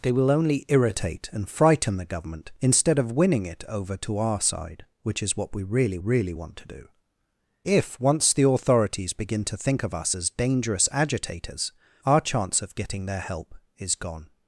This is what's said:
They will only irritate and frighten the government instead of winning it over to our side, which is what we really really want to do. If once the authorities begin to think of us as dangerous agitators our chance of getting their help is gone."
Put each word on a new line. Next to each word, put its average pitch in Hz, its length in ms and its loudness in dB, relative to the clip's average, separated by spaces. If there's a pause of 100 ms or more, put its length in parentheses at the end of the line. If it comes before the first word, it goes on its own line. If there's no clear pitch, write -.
They 131 100 0
will 131 200 4
only 151 360 2
irritate 113 640 2
and 101 180 -4
frighten 151 480 4
the 90 80 -6
government 80 540 -10
instead 139 380 4
of 117 140 0
winning 139 340 2
it 85 220 -12
over 98 300 -6
to 104 200 -4
our 107 240 0
side, 82 440 -4 (180)
which 110 180 -2
is 98 160 -2
what 104 160 -4
we 101 100 -4
really 101 360 0
really 95 380 0
want 82 240 -12
to - 100 -18
do. 67 200 -18 (760)
If - 360 0
once 143 340 2
the 135 140 6
authorities 117 640 2
begin 107 320 -4
to 107 100 -6
think 135 260 0
of 101 120 -6
us 85 220 -4
as 87 160 -4
dangerous 123 600 0
agitators 123 800 -4 (340)
our 143 140 6
chance 95 420 -2
of - 140 -12
getting 98 300 -6
their 95 160 -4
help - 320 -8 (240)
is 95 180 -4
gone." 80 320 -10 (200)